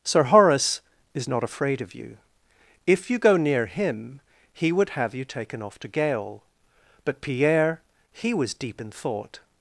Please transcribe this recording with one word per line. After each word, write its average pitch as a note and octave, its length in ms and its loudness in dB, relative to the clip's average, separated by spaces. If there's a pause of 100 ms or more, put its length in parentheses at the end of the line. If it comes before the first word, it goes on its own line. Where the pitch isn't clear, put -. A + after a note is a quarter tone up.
Sir D#3+ 200 2
Horace D#3+ 580 6 (320)
is C3+ 160 -6
not A#2+ 160 -2
afraid C3+ 380 -4
of A#2+ 120 -12
you. A#2 240 -16 (680)
If F#3 240 2
you B3 80 0
go G#3+ 180 6
near C#3+ 300 2
him B2+ 540 -6 (320)
he E3 200 0
would F#3+ 180 2
have B2 240 -2
you B2+ 100 -8
taken A#2 380 -10
off G#2 180 -12
to G#2+ 80 -14
gaol,' G#2+ 540 -2 (600)
But C3+ 180 -4
Pierre D#3 580 2 (320)
he A#3 220 -4
was C3+ 200 -2
deep A#2 280 -10
in A2 120 -12
thought. G#2 480 -10 (220)